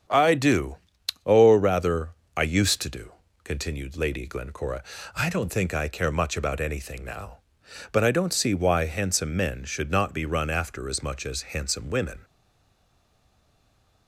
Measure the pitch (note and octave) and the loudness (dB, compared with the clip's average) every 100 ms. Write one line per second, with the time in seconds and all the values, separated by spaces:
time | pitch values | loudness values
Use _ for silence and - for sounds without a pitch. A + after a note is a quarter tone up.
0 | _ C3 D#3+ D#3 C#3+ G2 C2 - _ _ | _ 4 4 4 4 2 0 -10 _ _
1 | - _ - A2 A2+ G#2+ G2 F2+ F2 E2 | -14 _ 6 10 10 10 6 2 2 0
2 | D#2+ - _ - D#2+ F2+ G2 - - - | -4 -14 _ -2 2 4 2 0 -4 -10
3 | - - _ _ - D2 E2 D2 C2+ D#2 | -16 -20 _ _ -10 -6 -6 -6 -8 -4
4 | D#2 C2+ B1 C2 C2 - D2 B1+ - - | -4 -4 -8 -10 -10 -8 -6 -6 -10 -18
5 | - - D3+ F3+ G2 G#2+ F#2 D#2 D2+ - | -12 -2 -2 0 -2 -2 -2 -2 -4 -2
6 | E2+ D2+ E2+ - C#2+ C#2 D2+ C#2+ - B1+ | -2 0 -2 -2 -4 -4 -4 -6 -10 -12
7 | C2 - - - _ _ _ - - G#2+ | -12 -12 -14 -18 _ _ _ -20 -2 2
8 | A#2 C#3+ F#3 - B2 F#2 F2+ F2 D#2 D#2 | 2 2 0 -2 0 2 2 2 0 -2
9 | F#2+ - D#2 E2+ E2+ B1+ C2 - D2 F#2+ | -2 -2 -2 -2 -4 -4 -10 -8 -2 -2
10 | G2+ - D2+ D#2+ D#2 D#2+ E2+ - C2 C2+ | -2 -4 -4 -2 -2 -4 -4 -8 -8 -6
11 | D2 C2+ - C2 - D#2 C2 - C#2 B2+ | -6 -8 -8 -8 -8 -8 -6 -6 -4 -4
12 | F#2 - _ _ _ _ _ _ _ _ | -4 -10 _ _ _ _ _ _ _ _
13 | _ _ _ _ _ _ _ _ _ _ | _ _ _ _ _ _ _ _ _ _